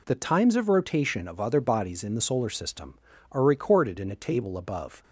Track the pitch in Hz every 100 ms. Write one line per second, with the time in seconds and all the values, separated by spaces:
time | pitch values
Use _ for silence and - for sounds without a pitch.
0 | - 123 - 170 240 226 208 190 180 160
1 | 143 - 87 87 107 143 123 110 92 87
2 | 104 110 - 127 117 - - - 69 -
3 | _ - _ 139 135 139 - 202 123 90
4 | 98 98 - 123 101 92 90 92 67 -
5 | _